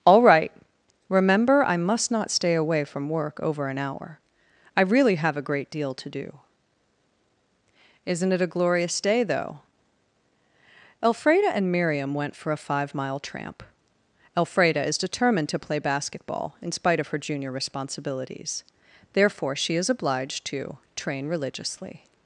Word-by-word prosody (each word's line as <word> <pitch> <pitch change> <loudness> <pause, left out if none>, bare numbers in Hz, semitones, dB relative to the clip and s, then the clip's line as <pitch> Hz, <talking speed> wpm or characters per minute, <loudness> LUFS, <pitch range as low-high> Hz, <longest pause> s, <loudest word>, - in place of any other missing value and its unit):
"All 200 +7 +10
right. 160 -8 +8 0.6
Remember, 195 +9 +6
I 175 -9 +2
must 220 +8 +1
not 225 -3 -1
stay 175 -2 +3
away 160 -1 +1
from 140 0 -7
work 155 -1 -4
over 145 -3 -2
an 135 0 -5
hour. 140 +4 -7 0.6
I 190 - +6
really 225 +2 +5
have 160 -3 0
a 145 - -4
great 140 -1 -3
deal 145 -4 -5
to 140 - -11
do. 140 -1 -9 1.7
Isn't 185 +1 0
it 185 0 +1
a 185 - +3
glorious 175 0 +1
day, 215 +5 +3
though? - - -4 1.4
Elfreda 310 - +4
and 190 -3 0
Miriam 155 -6 0
went 145 0 -4
for 155 - -5
a 150 - -1
five 145 -1 -4
mile 135 0 -4
tramp. - - -11 0.7
Elfreda 170 -3 +3
is 150 +1 0
determined 190 -3 +1
to - - -2
play 150 - -4
basketball 140 -1 -4
in 170 - -7
spite 165 0 +1
of 150 - -2
her 155 - -4
junior 140 -2 -6
responsibilities, 135 0 -6 0.5
therefore 195 -9 +2
she 150 +4 0
is 175 +6 0
obliged 140 - -2
to 140 0 -7 0.2
train 140 -2 -5
religiously." 150 -6 -6
160 Hz, 150 wpm, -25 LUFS, 140-185 Hz, 1.7 s, All